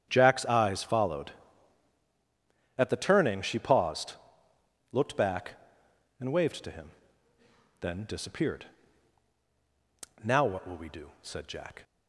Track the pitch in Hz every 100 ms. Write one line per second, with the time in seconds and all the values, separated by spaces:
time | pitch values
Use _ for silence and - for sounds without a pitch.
0 | _ 123 127 - - 117 107 95 - 113
1 | 98 73 71 - - _ _ _ _ _
2 | _ _ _ _ _ _ _ - 127 123
3 | - 202 139 98 - 113 - 127 82 76
4 | - - - _ _ _ _ _ _ 120
5 | 147 - 101 90 - - - _ _ _
6 | _ _ 127 165 151 - 90 80 78 -
7 | _ _ _ _ _ _ _ _ 90 87
8 | 107 85 - - 147 71 - _ _ _
9 | _ _ _ _ _ _ _ _ _ _
10 | - _ 110 135 131 92 92 90 82 82
11 | 71 - - 80 76 78 - - - _